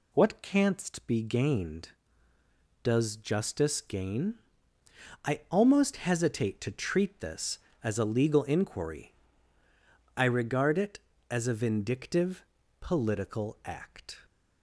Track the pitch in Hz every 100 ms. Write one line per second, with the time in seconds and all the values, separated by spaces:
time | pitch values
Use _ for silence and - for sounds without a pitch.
0 | _ - 214 - - 196 196 185 - -
1 | - 117 113 120 143 120 85 80 - _
2 | _ _ _ _ _ _ _ _ 123 117
3 | 113 107 - 104 - - 147 - - 98
4 | 95 107 196 233 _ _ _ _ _ -
5 | - - - 147 - 175 247 285 277 -
6 | 175 170 165 - 101 - - - - 185
7 | 202 _ 80 80 - - _ _ 117 104
8 | 107 117 151 147 131 156 196 101 80 78
9 | - _ _ _ _ _ _ _ _ _
10 | _ - 127 123 117 131 143 160 202 -
11 | _ _ _ 120 120 110 117 107 104 131
12 | - 170 180 185 _ _ _ _ - 170
13 | 110 101 95 113 107 - - - - -
14 | - - _ _ _ _